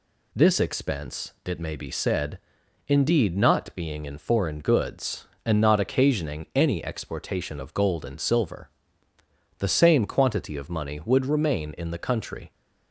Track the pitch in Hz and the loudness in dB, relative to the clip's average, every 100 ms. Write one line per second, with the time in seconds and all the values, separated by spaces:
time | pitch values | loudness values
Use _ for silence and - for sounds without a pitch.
0 | _ _ _ 107 175 - 82 - - 71 | _ _ _ 4 4 4 -2 -2 -6 -6
1 | 71 - - _ - 90 82 73 71 - | -6 -10 -14 _ -8 -4 -4 -6 -6 -4
2 | 123 95 73 - _ _ _ _ - 143 | 0 0 -2 -6 _ _ _ _ 0 2
3 | 135 170 104 90 117 170 - - 82 76 | 4 4 4 4 4 2 -2 -8 -6 -4
4 | 73 71 - 117 85 76 92 117 65 - | -6 -8 0 0 0 -2 2 2 0 -6
5 | - - - _ - 107 110 104 98 - | -10 -10 -14 _ 0 4 4 4 2 2
6 | 139 113 78 76 80 - 156 92 - - | 2 2 -4 -6 -2 0 2 0 -4 -10
7 | - 80 - 95 - 71 69 - 101 85 | -8 -8 -4 -4 -4 -8 -6 0 2 0
8 | 69 69 - 120 95 - - _ _ _ | -6 -8 0 0 0 -8 -16 _ _ _
9 | _ _ _ _ _ _ 98 - 170 151 | _ _ _ _ _ _ -2 4 6 6
10 | 101 - 131 101 - 71 69 82 73 73 | 2 2 2 0 -4 -8 -4 -6 -4 -8
11 | 87 131 131 151 156 113 78 - 85 85 | 2 2 2 0 0 -2 -4 -6 -6 -4
12 | - 120 - - - _ _ _ _ | -2 -2 -2 -12 -12 _ _ _ _